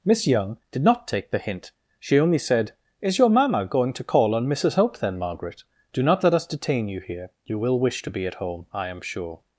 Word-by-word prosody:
Miss 220 +3 +3
Young 110 -5 +1
did 130 - -3
not 240 +1 +4
take 100 -1 -4
the - - 0
hint. 100 -4 -8 0.3
She 140 - +4
only 160 +1 +4
said 115 -5 +1 0.3
"Is 190 -2 -1
your 250 -2 +8
mamma 255 +3 +3
going 130 -1 0
to - - -8
call 110 0 +3
on 115 +3 0
Missus 145 -1 +1
Hope? 205 +5 +2
Then, 95 -2 -4
Margaret, 85 -1 -7 0.3
do - - -1
not 180 +7 +3
let 175 - +6
us 170 0 +2
detain 145 -8 -3
you 95 -2 -8
here. 90 +1 -11
You 110 - -5
will 125 +3 +1
wish 125 -1 0
to - - -6
be 95 - -5
at 90 - -6
home, 85 -2 -7
I 95 -2 -5
am 90 0 -11
sure." 85 -3 -8
125 Hz, 240 wpm, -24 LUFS, -, 0.3 s, your